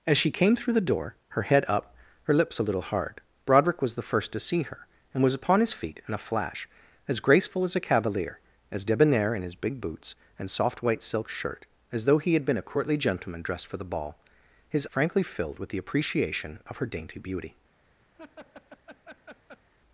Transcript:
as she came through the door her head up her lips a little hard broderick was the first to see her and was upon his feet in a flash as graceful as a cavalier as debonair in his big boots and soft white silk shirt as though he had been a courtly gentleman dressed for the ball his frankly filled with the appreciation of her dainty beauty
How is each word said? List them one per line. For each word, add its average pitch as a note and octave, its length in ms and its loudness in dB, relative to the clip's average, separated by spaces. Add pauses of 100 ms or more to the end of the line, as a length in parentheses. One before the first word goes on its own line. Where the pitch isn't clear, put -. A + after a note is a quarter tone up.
as D#3 100 6
she D#3 140 2
came G3+ 240 4
through - 180 -4
the A3+ 80 4
door G#2 340 -2 (140)
her G#2+ 140 -2
head C#3+ 240 6
up - 280 0 (280)
her D3+ 100 2
lips D#3+ 260 2
a A#2+ 40 2
little G2 180 0
hard F2+ 400 -4 (240)
broderick C#3+ 360 6
was A#2+ 140 -2
the B2 60 -4
first - 300 -2
to A2 80 -6
see E3+ 240 -2
her - 240 -12 (260)
and C3 100 4
was C3 100 4
upon F3+ 260 2
his A3+ 140 2
feet - 340 -8
in G#2+ 60 -4
a G#2 60 -4
flash - 480 -4 (400)
as B2 120 -2
graceful F#3 440 4
as F3+ 120 -2
a F3+ 60 0
cavalier G#2 580 0 (320)
as G2 140 -6
debonair A2+ 500 4
in F#2+ 80 -4
his F2 120 -8
big A#2+ 260 -6
boots - 340 -8 (240)
and G2 100 -6
soft - 320 0
white A2+ 220 0
silk A2 240 -4
shirt - 380 -8 (260)
as A2 140 -4
though C#3+ 140 6
he E3 160 2
had D3 100 0
been C3 120 2
a F#2 40 -2
courtly C#3+ 340 -2
gentleman F#2 460 -2
dressed F2 260 -6
for - 80 -8
the F#2 80 -10
ball D#2+ 340 -6 (520)
his D3 180 -2
frankly E3 360 0
filled D#2+ 360 -6
with F#2+ 120 -10
the F#2+ 80 -4
appreciation F2+ 880 -4
of - 120 -12
her C3 80 -4
dainty E2 320 -10
beauty F#2 400 -8 (2250)